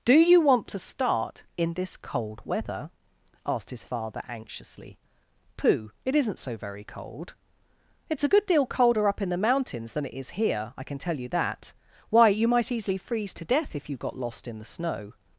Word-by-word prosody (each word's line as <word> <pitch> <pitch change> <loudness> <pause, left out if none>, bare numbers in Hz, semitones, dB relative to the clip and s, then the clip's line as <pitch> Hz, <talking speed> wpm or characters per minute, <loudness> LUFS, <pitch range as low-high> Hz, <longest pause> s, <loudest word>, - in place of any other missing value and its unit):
"Do 250 - +7
you 345 +2 +9
want 260 -7 +4
to 195 - -1
start 255 +7 +1
in 170 -1 -1
this 185 0 +1
cold 110 -3 -6
weather?" - - -4 0.6
asked - - -3
his 125 -3 -1
father 110 -3 -6
anxiously. 115 -2 -8 0.6
"Pooh! 110 -1 +2
It 260 +3 0
isn't 250 -10 +2
so 120 -4 0
very 100 -1 -9
cold." - - -11 0.7
"It's 310 -2 -2
a 290 - +1
good 410 +1 +6
deal 310 -7 +4
colder 240 -4 +3
up 200 +1 0
in 195 - -1
the 175 - -1
mountains 210 - 0
than 150 -2 -3
it 130 - -12
is 135 - -4
here, 110 - -1
I 130 - -9
can 140 +1 -7
tell 165 0 -2
you 125 0 -7
that. - - -2 0.4
Why, 230 0 +8
you 215 +3 +2
might 240 0 +3
easily 210 -5 0
freeze 210 0 -1
to 165 - -4
death 275 - 0
if 145 +1 -8
you 140 - -4
got - - -6
lost 120 -1 -5
in 115 -2 -8
the 110 - -12
snow." 115 -8 -4
185 Hz, 200 wpm, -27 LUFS, -, 0.7 s, you